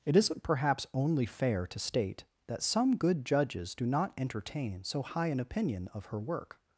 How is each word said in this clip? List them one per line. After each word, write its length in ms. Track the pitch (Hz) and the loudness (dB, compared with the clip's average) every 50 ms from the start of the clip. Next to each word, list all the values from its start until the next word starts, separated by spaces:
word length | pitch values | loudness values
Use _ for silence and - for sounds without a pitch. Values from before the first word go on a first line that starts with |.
| _ | _
It 100 | 151 143 | 6 6
isn't 280 | 196 220 - 320 - - | 6 6 6 -2 -4 0
perhaps 440 | - 156 131 151 143 135 - - - - | 0 0 2 4 2 2 0 -2 -4 0
only 320 | 131 135 156 165 139 123 | 0 2 2 4 2 2
fair 420 | 107 - - 135 127 110 92 90 | 0 0 0 0 2 2 0 -2
to 120 | - - 98 | -4 -6 -8
state 440 | - - - 131 104 95 101 - - _ _ _ _ | -6 0 0 0 0 0 -4 -10 -14 _ _ _ _
that 160 | - 117 - - | -8 -6 -4 -2
some 340 | - - 214 247 269 254 | 0 2 2 4 4 2
good 300 | - - 170 185 147 123 | 4 4 2 2 2 2
judges 500 | - 143 143 147 - - 95 87 87 - | 2 4 4 4 2 -2 -6 -6 -6 -4
do 100 | - 123 | -2 0
not 280 | 120 135 151 185 - - | 2 2 2 0 0 -2
entertain 680 | - 131 127 - 107 - - - 147 135 107 95 92 92 | -4 -4 -2 -2 -6 -8 -6 -6 -4 -4 -4 -6 -6 -8
so 180 | - - 143 | -4 -4 -4
high 260 | 131 - - 170 165 | -4 -4 -2 -2 -2
an 120 | 165 143 156 | 0 0 -2
opinion 500 | 123 - - 214 226 156 104 90 90 - - | -4 -4 -2 -2 0 0 -2 -2 -6 -6 -8
of 140 | 107 - | -10 -8
her 120 | - - 107 | -6 -6 -6
work. 400 | 107 131 170 - - _ - _ _ _ _ | -4 -4 -6 -6 -6 _ -20 _ _ _ _